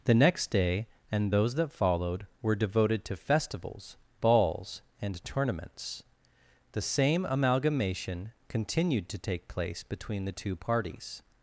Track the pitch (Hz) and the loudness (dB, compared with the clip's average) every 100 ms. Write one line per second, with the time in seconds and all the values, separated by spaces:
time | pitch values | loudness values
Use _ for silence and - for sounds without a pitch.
0 | - 117 151 - - 101 90 92 113 _ | 6 6 6 4 0 2 2 0 -4 _
1 | _ 104 104 101 113 135 160 - 95 87 | _ 0 2 4 2 0 -4 0 2 2
2 | 87 92 - _ 110 104 104 110 107 110 | 0 -4 -8 _ -2 0 2 4 4 2
3 | - 98 - 156 - 85 - - - - | -2 -8 0 0 0 -8 -8 -12 -16 -20
4 | _ _ 113 117 87 - 92 - _ _ | _ _ 4 6 4 0 -10 -14 _ _
5 | 104 87 - 135 139 90 - - - - | -6 -6 -6 -2 -2 -2 -8 -12 -12 -12
6 | - _ _ _ _ _ _ 107 - - | -16 _ _ _ _ _ _ -8 -4 0
7 | 139 170 185 135 131 131 147 147 95 92 | 2 2 0 0 2 2 2 2 0 -2
8 | - 90 107 _ _ 113 104 160 180 123 | -6 -6 -8 _ _ -4 0 0 2 0
9 | 87 98 - 90 - - 87 87 - 107 | -2 -6 -4 -6 -6 -6 -4 -6 -10 -10
10 | - 104 95 92 104 92 - 117 90 71 | -6 -4 -4 -6 -6 -6 -2 -2 -2 -10
11 | - - _ _ | -16 -16 _ _